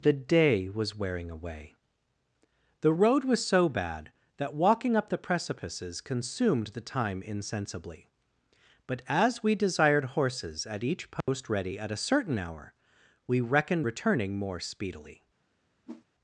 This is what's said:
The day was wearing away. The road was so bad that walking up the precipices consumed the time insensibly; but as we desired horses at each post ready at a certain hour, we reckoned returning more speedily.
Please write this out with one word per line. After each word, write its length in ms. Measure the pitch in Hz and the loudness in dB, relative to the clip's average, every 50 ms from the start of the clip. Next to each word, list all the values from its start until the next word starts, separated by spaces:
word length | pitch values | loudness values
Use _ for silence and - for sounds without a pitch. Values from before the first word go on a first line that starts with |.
The 120 | 139 147 147 | 4 2 2
day 540 | 135 127 - 170 165 160 147 117 98 92 | 2 0 2 4 4 6 6 4 2 0
was 300 | 95 98 110 110 104 104 | -4 -4 -4 -4 -4 -4
wearing 320 | 104 101 92 90 87 85 85 | -4 -4 -2 -2 -4 -6 -8
away. 460 | 82 80 82 85 80 76 78 80 _ _ _ _ _ _ _ _ _ _ _ _ _ _ _ _ _ _ _ _ _ _ | -10 -8 -8 -10 -10 -10 -14 -18 _ _ _ _ _ _ _ _ _ _ _ _ _ _ _ _ _ _ _ _ _ _
The 120 | - 156 | 2 4
road 340 | 160 170 202 226 262 294 269 | 6 6 6 6 6 4 4
was 200 | 262 247 - - | 2 0 0 2
so 240 | - 196 185 175 160 | 2 4 4 4 4
bad 440 | 131 104 90 85 80 78 80 - _ _ _ _ _ | 2 -2 -4 -4 -6 -8 -10 -16 _ _ _ _ _
that 180 | - 143 139 143 | -6 -6 -4 -2
walking 400 | 147 165 196 220 226 - 254 226 | 2 4 4 4 4 2 2 2
up 140 | 214 208 - | 2 2 0
the 80 | 190 | -6
precipices 840 | - - - 180 165 - - - - - 85 - - 90 90 87 - | -6 0 -2 -2 -2 0 -4 -6 -6 -6 -10 -8 -8 -10 -10 -10 -12
consumed 680 | _ - 131 123 123 - - - 247 226 156 117 107 | _ -4 -4 -4 -4 -6 -2 0 2 2 2 2 0
the 140 | - - 120 | -4 -8 -12
time 400 | - - - 135 117 104 95 95 | -12 -6 -2 -2 0 0 -2 -4
insensibly; 880 | 95 107 104 101 101 - - 101 101 - - 90 82 85 80 - _ _ _ _ _ _ _ _ _ _ _ _ _ _ _ _ _ | -6 -6 -6 -6 -6 -4 -4 -4 -4 -6 -8 -10 -10 -12 -14 -16 _ _ _ _ _ _ _ _ _ _ _ _ _ _ _ _ _
but 160 | - 131 123 - - | -8 -8 -8 -4 -2
as 340 | 139 160 208 247 240 - | 2 4 4 2 2 2
we 140 | - 214 214 | 2 2 2
desired 580 | 196 208 190 - - 156 147 147 147 135 127 - | 2 2 0 2 4 6 6 6 4 2 0 0
horses 500 | 160 139 127 127 - - 82 78 78 - | 2 2 2 0 -4 -8 -8 -8 -8 -8
at 200 | 110 107 104 117 | -6 -6 -2 -2
each 260 | 127 180 - - - | -2 -2 -4 -8 -10
post 380 | - - - - 135 127 - - | -10 -4 -2 -2 -2 -4 -2 -2
ready 280 | 110 101 92 92 95 | -2 0 0 -2 -6
at 140 | 104 107 104 | -6 -6 -6
a 80 | 107 - | -6 -6
certain 400 | - - 262 294 247 180 131 101 | 0 0 0 0 2 0 -2 -2
hour, 360 | 90 85 82 76 71 - _ _ _ _ _ _ _ _ _ _ _ | -2 -6 -8 -12 -14 -20 _ _ _ _ _ _ _ _ _ _ _
we 140 | - 123 127 | 0 0 0
reckoned 460 | 120 117 135 147 151 - 180 165 | 2 2 2 2 2 2 -2 0
returning 560 | 143 117 113 - - 226 202 131 101 95 101 101 | 0 -2 -4 -2 0 0 2 2 0 -2 -2 -4
more 200 | 101 98 92 85 | -4 -4 -6 -6
speedily. 680 | - - - _ 104 92 82 80 76 - - _ _ _ _ _ _ _ _ _ _ _ _ _ _ - 233 - _ _ _ _ | -8 -12 -10 _ -8 -8 -8 -10 -16 -18 -20 _ _ _ _ _ _ _ _ _ _ _ _ _ _ -20 -20 -20 _ _ _ _